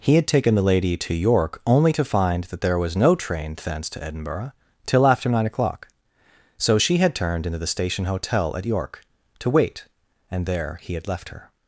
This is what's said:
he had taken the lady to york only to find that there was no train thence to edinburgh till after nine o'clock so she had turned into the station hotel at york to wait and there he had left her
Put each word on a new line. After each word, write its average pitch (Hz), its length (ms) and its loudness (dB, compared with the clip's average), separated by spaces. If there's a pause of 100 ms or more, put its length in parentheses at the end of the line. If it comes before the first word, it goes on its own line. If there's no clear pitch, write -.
he 139 120 6
had 160 120 4
taken 123 280 4
the 101 80 4
lady 92 340 2
to - 160 -6
york 87 540 0
only 151 260 4
to 156 100 -2
find 90 420 0
that - 160 -10
there 90 180 0
was 85 180 -2
no 135 160 4
train 78 500 -6
thence 78 280 -8
to - 120 -12
edinburgh 78 480 -8 (360)
till 131 180 4
after 127 240 2
nine 117 160 2
o'clock - 440 -4 (680)
so 107 220 2
she 170 220 2
had 175 140 2
turned 85 320 -2
into 82 140 -4
the 82 80 -4
station 92 380 -4
hotel 92 500 -2
at 95 100 -6
york 98 380 -4 (360)
to - 100 -2
wait 131 380 0 (440)
and 90 140 -4
there 82 360 -4
he - 120 -10
had 82 160 -6
left 90 200 -6
her - 220 -16 (160)